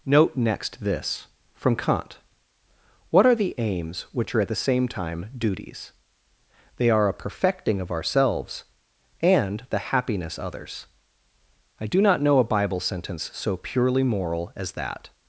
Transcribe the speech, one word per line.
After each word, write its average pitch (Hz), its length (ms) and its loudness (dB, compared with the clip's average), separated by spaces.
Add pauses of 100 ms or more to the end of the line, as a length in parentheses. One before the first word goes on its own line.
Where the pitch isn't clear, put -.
Note 143 300 6
next 117 460 -2
this, - 460 -4 (260)
from 120 220 0
Kant: - 420 -2 (920)
What 202 160 6
are 247 80 6
the 214 240 -2
aims 90 520 -2
which 117 220 -2
are 113 80 4
at 98 80 0
the 90 80 -4
same 127 320 0
time 87 500 -6
duties? - 540 -4 (840)
They 120 120 4
are 107 200 4
a 92 40 -4
perfecting 107 680 -2
of 92 100 -6
ourselves, 87 720 -2 (560)
and 113 480 2
the 104 100 -2
happiness 98 600 -4
others. - 480 -10 (960)
I 110 40 -4
do 180 140 0
not 185 220 2
know 143 160 6
a 123 60 6
Bible 101 360 0
sentence 87 540 -6
so 95 240 -4
purely 127 440 0
moral 95 540 -2
as 95 160 -8
that. - 380 -8 (180)